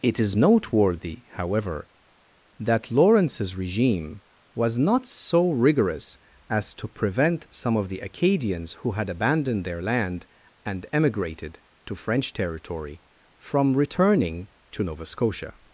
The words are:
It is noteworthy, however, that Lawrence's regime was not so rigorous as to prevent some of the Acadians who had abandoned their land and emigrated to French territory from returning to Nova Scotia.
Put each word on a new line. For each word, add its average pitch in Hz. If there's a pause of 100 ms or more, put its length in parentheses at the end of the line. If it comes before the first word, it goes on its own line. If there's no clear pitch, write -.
It 113
is 101
noteworthy, 104
however, 90 (680)
that 110
Lawrence's 147
regime 92 (320)
was 117
not 214
so -
rigorous 120 (320)
as 107
to -
prevent 131
some 117
of 98
the 95
Acadians 117
who 117
had 98
abandoned 117
their 85
land 95 (380)
and 95
emigrated 101 (260)
to -
French 127
territory 82 (360)
from 139
returning 139 (240)
to 107
Nova 80
Scotia. 90 (200)